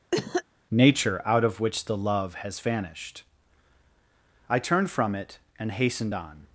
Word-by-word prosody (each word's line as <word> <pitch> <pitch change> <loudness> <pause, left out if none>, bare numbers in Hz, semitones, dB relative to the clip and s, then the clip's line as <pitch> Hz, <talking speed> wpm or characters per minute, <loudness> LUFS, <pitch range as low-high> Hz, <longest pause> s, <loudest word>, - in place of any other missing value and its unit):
Nature 130 0 +6
out 115 +2 +4
of 115 -1 +1
which 110 -1 -1
the 110 -2 -2
love 100 -3 -2
has 100 -1 -7
vanished. 100 -9 -5 1.3
I 120 - +4
turned 175 +9 +2
from 110 - 0
it 100 -2 -10 0.2
and 110 0 -5
hastened 125 -4 -1
on. 80 -6 -9
110 Hz, 135 wpm, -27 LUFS, 100-120 Hz, 1.3 s, Nature